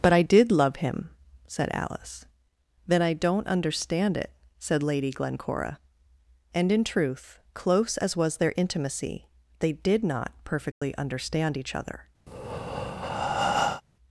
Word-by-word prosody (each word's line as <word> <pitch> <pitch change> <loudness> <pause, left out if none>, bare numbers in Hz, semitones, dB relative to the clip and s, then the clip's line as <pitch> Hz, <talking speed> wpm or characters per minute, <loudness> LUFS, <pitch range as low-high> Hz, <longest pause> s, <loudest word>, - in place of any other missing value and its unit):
"But 180 -1 +8
I 175 0 +8
did 210 +8 +8
love 140 -7 +4
him," - - -4 0.4
said - - -3
Alice. - - -6 0.6
"Then 175 0 +4
I 170 -1 +3
don't 180 +5 +1
understand 175 +1 +1
it," - - -4 0.3
said 70 - 0
Lady 140 -2 0
Glencora; 65 - -5 0.8
and, 175 +3 +3
in 220 +2 +4
truth, 145 -12 -2
close 195 +5 +2
as 195 -2 0
was 160 -2 +1
their 160 -2 +2
intimacy, 170 - -3 0.3
they 160 - +1
did 200 +8 +1
not 140 -11 -2
perfectly 145 -2 -4
understand 145 +3 -2
each 130 - -6
other. - - -9
165 Hz, 130 wpm, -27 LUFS, 140-185 Hz, 0.8 s, But